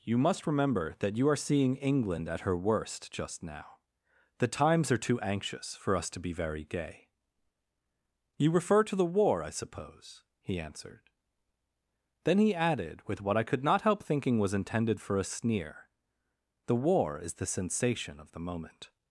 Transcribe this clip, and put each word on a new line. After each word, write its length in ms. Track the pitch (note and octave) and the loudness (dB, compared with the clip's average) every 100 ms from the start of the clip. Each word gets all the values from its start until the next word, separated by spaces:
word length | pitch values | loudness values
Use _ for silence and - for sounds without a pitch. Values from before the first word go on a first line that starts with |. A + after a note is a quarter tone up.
"You 140 | - A#2+ | 0 2
must 300 | D3+ G3+ - | 2 0 0
remember 480 | C#3+ C#3 G#2 D#2 - | 0 2 0 -2 -2
that 180 | G2+ | -2
you 140 | A2 C#3 | 2 2
are 60 | |
seeing 400 | C#3+ - C#3+ C3 | 2 2 2 2
England 520 | C3 C#3 C#3 G#2 E2 E2 | 0 0 0 0 -2 -4
at 140 | E2 | -4
her 160 | G2+ F2+ | -2 0
worst 540 | G2 G#2 - - - | 2 0 -2 -12 -12
just 320 | - D#2+ - | -8 -8 -8
now. 340 | E2 D2+ - - _ _ _ _ _ _ | -12 -12 -16 -20 _ _ _ _ _ _
The 80 | A#2+ | -4
times 440 | - D3 E3 D#3 | 2 4 4 4
are 60 | A#2+ | 0
too 220 | - A#2+ | 2 0
anxious 560 | G2 G2+ - - - | 0 -2 -4 -10 -12
for 200 | - - | -6 0
us 140 | F#2 - | 0 0
to 100 | F#2 | -6
be 140 | F2 | -6
very 300 | E2 D#2+ D#2 | -4 -4 -4
gay." 460 | D#2 F2+ D#2 - _ _ _ _ _ _ _ _ _ _ _ _ _ | -6 -6 -6 -12 _ _ _ _ _ _ _ _ _ _ _ _ _
"You 140 | _ D3 | _ 4
refer 340 | E3 - G#3 | 4 4 4
to 100 | G#3+ | 4
the 100 | G3 | 0
war, 380 | F3 F#3 G3 F#2 | 0 4 4 2
I 80 | D#2 | -2
suppose?" 720 | - - - D#2+ - - - _ _ | -8 -10 -12 -14 -16 -20 -20 _ _
he 180 | - F2+ | -6 -6
answered. 520 | D#2 - - - _ _ _ _ _ _ _ _ _ _ _ _ | -6 -12 -18 -20 _ _ _ _ _ _ _ _ _ _ _ _
Then 160 | - G3 | 2 4
he 160 | G#3+ | 4
added 520 | F3 E3 C#3 E2 D#2 - | 4 2 0 -4 -8 -6
with 140 | G2 | -2
what 160 | G2 G#2 | 2 2
I 60 | |
could 200 | A2+ B2+ | 2 0
not 200 | C#3+ G3 | 2 2
help 180 | G#3+ G#3 | 2 0
thinking 380 | - D3 C3+ A#2 | 0 0 2 2
was 160 | G2 | 4
intended 440 | G2 F#2 A2+ A2+ G#2+ | 0 0 0 0 0
for 180 | - G2 | 0 -2
a 60 | |
sneer: 680 | F#2 - A#2 G#2+ D2+ - - _ _ _ _ _ _ _ | -2 -4 -2 -2 -4 -14 -20 _ _ _ _ _ _ _
"The 100 | - | -2
war 440 | A#2+ D3 F#3 E2+ D2 | 0 4 2 2 -4
is 160 | E2+ | -8
the 100 | - | -6
sensation 760 | A#2 - F2 - B2 A#2 - D2 | -4 -2 -4 0 0 0 -6 -12
of 120 | D#2 | -16
the 140 | E2 | -8
moment." 440 | E2+ E2+ D#2 _ - _ _ | -6 -6 -10 _ -20 _ _